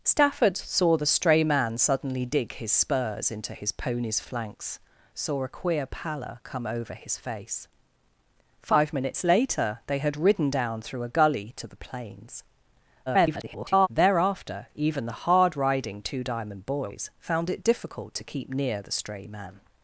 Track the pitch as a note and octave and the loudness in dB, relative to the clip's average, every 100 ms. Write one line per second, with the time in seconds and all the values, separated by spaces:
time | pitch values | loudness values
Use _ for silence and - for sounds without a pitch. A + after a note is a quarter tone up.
0 | - - C#4+ - G#3+ F#3+ - - F3 E3 | 0 4 4 6 2 2 -4 2 4 4
1 | D3 - F3 D#3+ D#3+ C#3+ A#2 A#2 D3+ C3+ | 2 2 6 6 6 2 2 0 0 0
2 | C3+ C3 B2 C#3+ A#2 - A2 - - C3+ | 0 -2 0 0 0 -6 -2 0 2 0
3 | A#2+ G#2 - G#2+ - - G#2+ - C3 A#2+ | 0 -2 -4 -4 -8 -6 -8 -4 -2 0
4 | A#2 - - B2 A2 G2+ - - _ _ | 0 -2 -4 -6 -6 -8 -12 -12 _ _
5 | _ - - C#3+ B2+ - F3+ D#3+ C3 - | _ -8 -4 -2 -4 -4 -2 0 -2 -6
6 | E3+ D3+ A#2+ A#2+ - B2 A#2 A#2 A2+ - | -6 -6 -8 -10 -8 -6 -2 -4 -4 -10
7 | - - C3 A2 G#2+ - - _ _ _ | -8 -8 -6 -8 -8 -10 -10 _ _ _
8 | _ _ _ _ _ _ - G#3 D3+ F#3 | _ _ _ _ _ _ 2 2 4 0
9 | C3 - F3 F#3+ C4 - A2+ G#2+ - C#3 | -4 0 4 4 4 0 -2 -2 -4 0
10 | D3 D3 F3+ G#3 C#3+ C3+ A#2+ A2+ - B2+ | 0 4 4 4 2 2 -2 -4 -6 -6
11 | A#2+ E3 D#3 B2 G#2+ - - - - B2+ | -2 4 4 4 -6 -12 -14 -14 -10 -10
12 | A2 G#2 A2+ - _ _ _ _ _ _ | -10 -14 -16 -18 _ _ _ _ _ _
13 | C3 B2 D#3+ - - - - F#3+ F#3+ A#2 | 2 4 4 0 -8 -8 2 4 4 4
14 | F#3 F#3 F#3+ F#3+ - G2 A2+ - D3+ D3+ | 4 6 2 0 -6 -8 -8 -2 0 0
15 | A#2 A2 - F3+ F3+ C#3+ C3+ C3+ B2 G2+ | -4 -4 4 6 6 4 0 0 -2 -8
16 | - C3 B2 A#2 G#2 G2+ G2+ C#3+ G#2 - | -6 -4 -4 -4 -4 -8 -4 -2 -4 -6
17 | - _ - E3 E3+ F#3+ A3+ A#3 - - | -12 _ -2 -2 0 0 2 2 -2 -10
18 | G#2 - - C#3 - C3+ C3+ G#2 F#2+ - | -10 -10 -6 -6 -4 -2 0 -2 -4 -8
19 | - G#2 G#2 G#2 F#2+ G2 _ _ | -6 -10 -10 -12 -12 -14 _ _